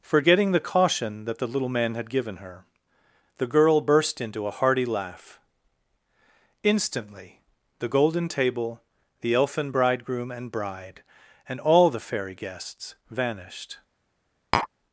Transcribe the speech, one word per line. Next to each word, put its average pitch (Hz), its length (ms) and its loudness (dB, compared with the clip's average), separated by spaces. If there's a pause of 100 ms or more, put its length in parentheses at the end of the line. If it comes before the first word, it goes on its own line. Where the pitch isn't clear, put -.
Forgetting 175 500 4
the 175 80 2
caution 110 640 0
that 113 120 -6
the 123 100 -4
little 127 220 -4
man 120 240 -2
had 113 160 -8
given 113 280 -4
her, 92 280 -16 (720)
the 131 100 -2
girl 151 340 6
burst 147 380 2
into 107 280 -6
a 104 40 -4
hearty 127 340 2
laugh. 98 540 -8 (1200)
Instantly 104 720 -4 (440)
the 120 80 -4
golden 160 400 2
table, 120 540 -2 (400)
the 117 120 0
Elfin 139 380 0
bridegroom 127 640 -2
and 123 180 -12
bride, 95 520 -8 (460)
and 131 120 -8
all 170 300 6
the 117 100 -6
Fairy 98 340 -6
guests - 600 -14 (140)
vanished. 110 680 -8 (1160)